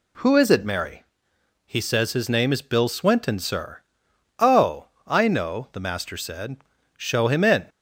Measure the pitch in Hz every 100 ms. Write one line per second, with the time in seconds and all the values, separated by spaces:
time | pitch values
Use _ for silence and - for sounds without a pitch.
0 | _ - 247 277 262 139 104 95 76 -
1 | _ _ _ _ _ _ _ 117 - 113
2 | 113 131 117 117 127 139 - 117 120 -
3 | 185 233 - 104 - 92 85 - _ _
4 | _ _ _ - 240 254 104 73 - _
5 | - 165 226 147 82 98 131 - 92 87
6 | - 87 - 85 110 135 _ _ _ _
7 | - 123 117 147 208 143 - _